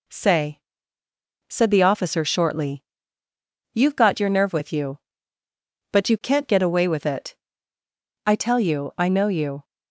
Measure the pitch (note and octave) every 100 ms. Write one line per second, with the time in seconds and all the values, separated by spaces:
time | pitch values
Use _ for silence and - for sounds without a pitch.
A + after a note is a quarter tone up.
0 | _ - G#3+ E3+ D3 D3+ _ _ _ _
1 | _ _ _ _ _ - A3+ G3 F#3 G#3
2 | F3 E3+ D#3 - E3 - D3 C#3 _ _
3 | _ _ _ _ _ _ _ A3 C#4+ -
4 | A3 - G3+ G3 G3 D#3+ - D3+ C#3+ C#3+
5 | _ _ _ _ _ _ _ _ _ G3+
6 | G3 A3 - C#4+ C#4+ G3 F3+ F3 F3+ D3+
7 | D3+ C#3 - _ _ _ _ _ _ _
8 | _ _ - G#3+ A3+ B3 F#3 D3 C#3+ -
9 | F3+ F#3+ G#3 F3 D3 C#3 _ _ _